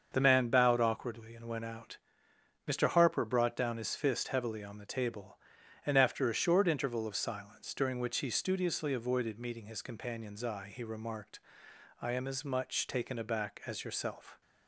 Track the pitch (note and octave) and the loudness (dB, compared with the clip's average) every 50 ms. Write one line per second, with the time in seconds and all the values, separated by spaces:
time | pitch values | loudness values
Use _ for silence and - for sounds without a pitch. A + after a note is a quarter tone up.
0 | _ _ - C3+ C3+ C3+ C3 C3 B2 A#2 B2 B2+ B2 B2 A#2+ A#2+ A#2 A2+ A2 - | _ _ 0 4 6 6 6 6 4 4 4 6 6 6 6 6 4 4 2 0
1 | - B2 A2 A2+ A2 A2 A#2 A2+ A#2 A#2 A#2 A2+ A2+ A2+ A2+ A2+ A#2 _ - - | -4 -8 -8 -8 -12 -14 -14 -12 -8 -6 -6 -4 -4 -6 -8 -10 -12 _ -16 -16
2 | _ _ _ _ _ _ _ _ _ _ _ _ _ - C#3 - D3 C3 - E3+ | _ _ _ _ _ _ _ _ _ _ _ _ _ -6 0 2 2 4 8 8
3 | E3+ E3+ - C#3 A#2+ A2 B2 A#2+ A#2+ A#2+ - - B2+ A#2 A#2 A2+ A2 - - - | 6 8 6 2 -2 2 4 4 4 2 2 0 -2 -2 -2 -4 -4 -6 -6 0
4 | - C#3+ A#2+ - - - - C3 A#2+ A#2 A2 G#2+ G#2 G2+ G2+ G#2 G#2 - - C3 | 0 0 0 0 -2 -2 -2 0 0 -2 -4 -4 -6 -8 -10 -12 -12 -6 -2 0
5 | B2+ A#2+ G#2 G#2 G2 - - _ _ - - - - - - - _ D3 C#3 C3+ | 0 0 -2 -6 -12 -14 -20 _ _ -20 -20 -20 -20 -20 -20 -6 _ 4 6 6
6 | C3 A#2+ - - C#3 A#2+ A2 - - E3+ E3+ F#3+ G3+ F3+ D3+ C3 - B2+ A#2+ A#2 | 6 6 4 2 0 2 2 2 2 4 6 6 6 4 2 2 0 0 0 0
7 | A2 A2 G#2 - - B2+ G#2+ G#2 G2+ G2+ - - - - - - C#3 C3 B2+ B2 | -2 -2 -4 -4 -4 -4 -4 -6 -8 -14 -18 -16 -14 -12 -2 -2 0 0 0 -2
8 | B2 A#2+ - - - B2 - - - F#3 F#3+ F3+ F#3 F3 - - - D3 C3+ A#2+ | -2 -2 -2 -4 -4 -2 -4 -2 -2 -2 0 0 0 -2 -2 -2 -2 -2 -2 0
9 | A2+ B2 B2+ B2 A#2 A2+ G#2 A2 B2 A#2+ A#2 A#2 G#2 G#2 A2+ - - - A#2 - | 0 0 0 0 0 -2 -4 -4 -6 -6 -6 -6 -10 -10 -10 -10 -8 -8 -10 -8
10 | - A#2+ A#2 A2+ A2 G#2 G2+ G2+ A#2+ A#2 G#2+ G2 G2 G2+ F#2+ B2 A#2+ A2 A2 A2 | -6 -6 -6 -6 -8 -10 -8 -4 -4 -4 -4 -4 -8 -10 -8 -8 -6 -6 -6 -6
11 | A2 A2+ A2 G#2+ G#2 _ - - _ - - - - - - - - - - _ | -4 -6 -6 -6 -8 _ -18 -20 _ -20 -20 -20 -20 -20 -20 -20 -20 -20 -12 _
12 | - B2 B2 B2+ C3 C3+ C3+ C3 - C#3+ C3 B2+ C3 - - - - - - B2+ | -4 -2 -2 -2 -4 -4 -6 -6 -4 -2 -2 -2 -2 -2 -4 -4 -4 -2 -2 -4
13 | A#2+ - B2+ A#2 A2 G#2+ A2+ A2 G#2+ G2+ _ - - - A2 - - A#2 - - | -2 -2 -4 -6 -2 -2 -2 -2 -2 -4 _ -12 -10 -8 -8 -8 -8 -8 -8 -4
14 | - A2+ G#2 - - - - _ _ _ _ _ _ | -6 -6 -6 -8 -18 -20 -20 _ _ _ _ _ _